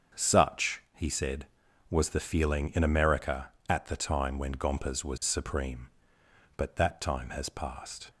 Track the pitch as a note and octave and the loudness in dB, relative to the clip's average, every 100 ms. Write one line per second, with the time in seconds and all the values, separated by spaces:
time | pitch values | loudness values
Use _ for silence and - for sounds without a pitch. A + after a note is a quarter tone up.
0 | _ - - G2+ D2 - - - _ - | _ -4 6 6 6 2 -4 -4 _ -6
1 | D#2 - C#2+ C#2 - _ _ _ _ E2 | -4 -2 -4 -6 -10 _ _ _ _ 2
2 | D2+ - - E2 D2+ D2 D2 - D#2 D#2 | 2 0 0 2 2 2 0 2 4 6
3 | D#2 C#2+ - C2+ - _ - D#2 - - | 4 4 0 -6 -8 _ -2 -2 -2 -6
4 | - D2+ C2+ C2+ C#2 C2+ C#2+ C#2+ C#2+ C2+ | 0 0 0 -2 -4 -2 -2 -2 -4 -4
5 | D2 C2 - - - D2+ C2+ B1 B1 _ | -6 -4 -2 -2 -2 -4 -4 -8 -14 _
6 | _ _ _ - _ - C#2+ - E2+ - | _ _ _ -20 _ -6 -6 0 0 0
7 | - C2+ B1 - C#2+ - C#2 - - - | -4 -2 -4 -8 -8 -6 -8 -8 -14 -14
8 | - _ | -16 _